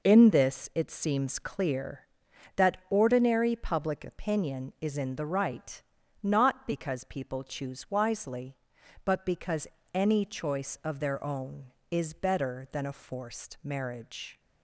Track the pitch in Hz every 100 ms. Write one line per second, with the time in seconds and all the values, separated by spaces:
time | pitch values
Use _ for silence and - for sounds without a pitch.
0 | 190 220 233 165 131 - - - 156 -
1 | 156 139 135 - - - 185 135 135 -
2 | _ _ _ - - - 185 - _ 202
3 | 220 247 240 226 233 233 - 160 151 151
4 | - - 208 208 160 135 131 _ 151 143
5 | 131 131 151 185 175 117 - - _ _
6 | _ _ 196 208 262 - - 147 151 127
7 | - 139 127 131 135 - 131 127 - 202
8 | 220 220 - 123 127 - _ _ - -
9 | - 190 - 175 - 160 - _ _ 185
10 | 202 214 202 - 151 139 139 - 156 143
11 | 147 139 147 135 131 143 131 _ _ 170
12 | 160 156 185 185 131 123 135 147 139 -
13 | - 127 120 - - - 147 139 131 120
14 | 113 - - - _ _